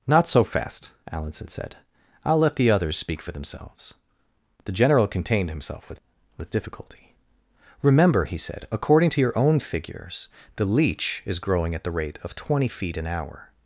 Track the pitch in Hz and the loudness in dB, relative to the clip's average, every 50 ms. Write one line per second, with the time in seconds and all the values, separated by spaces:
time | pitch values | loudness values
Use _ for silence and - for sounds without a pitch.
0 | _ - 147 165 170 - - 127 110 - - - - - - - - - _ _ | _ 4 4 4 4 6 4 4 4 4 0 -4 -4 -4 -10 -10 -12 -14 _ _
1 | _ - - 80 78 78 - - 76 - - - - - - - _ _ _ _ | _ -10 -8 -6 -6 -6 -8 -10 -12 -10 -10 -10 -10 -12 -14 -20 _ _ _ _
2 | _ _ _ _ _ - 160 160 156 147 - - 127 117 107 98 87 78 78 - | _ _ _ _ _ 0 2 4 4 2 2 4 4 4 4 4 2 0 -2 -2
3 | - - 82 - - - - 76 71 - - - - - _ _ - - - _ | -2 -2 -6 -6 -8 -12 -10 -6 -6 -6 -8 -8 -14 -18 _ _ -16 -16 -16 _
4 | _ _ _ _ _ _ _ _ _ _ _ _ _ - 95 95 117 139 151 127 | _ _ _ _ _ _ _ _ _ _ _ _ _ -6 2 4 4 6 6 4
5 | 107 95 - 95 85 - 120 104 92 85 80 76 - - - - - - - - | 4 2 0 -4 0 0 0 0 0 -2 -4 -6 -6 -6 -6 -10 -12 -18 -18 -18
6 | _ _ _ _ _ _ _ - 85 - - 110 - - - - - _ - _ | _ _ _ _ _ _ _ -14 -12 -4 -4 -4 -4 -4 -14 -14 -16 _ -20 _
7 | _ _ _ _ _ _ _ _ _ _ _ _ _ _ _ _ - 143 135 143 | _ _ _ _ _ _ _ _ _ _ _ _ _ _ _ _ 4 6 6 8
8 | 175 185 143 98 78 - 92 - - - - - - _ - 110 - - 151 160 | 6 6 4 2 0 0 -4 -4 -4 -6 -6 -12 -8 _ -8 -6 2 4 4 6
9 | 175 165 - 143 131 120 - 110 127 151 160 143 - - - 82 - - - - | 6 4 2 2 0 0 2 2 2 4 2 2 0 -2 -6 -6 -6 -8 -14 -14
10 | - 87 - - - - _ - - _ _ - 107 98 104 139 160 113 78 - | -14 -12 -10 -10 -12 -12 _ -20 -20 _ _ -4 -2 0 2 2 2 2 0 -2
11 | - - - - _ - 92 87 - 98 95 87 82 85 82 78 - 87 85 85 | -6 -6 -6 -8 _ -6 -6 -6 -2 -2 0 0 0 -2 -4 -4 -6 -4 -4 -4
12 | 78 76 - - - - - - - - 147 143 135 117 - - 98 87 82 82 | -4 -4 -8 -12 -14 -12 -12 -12 -4 -2 -2 0 0 -2 -4 -6 -6 -6 -6 -6
13 | 80 82 85 85 76 73 - - - _ _ _ _ | -6 -4 -4 -6 -6 -8 -12 -18 -20 _ _ _ _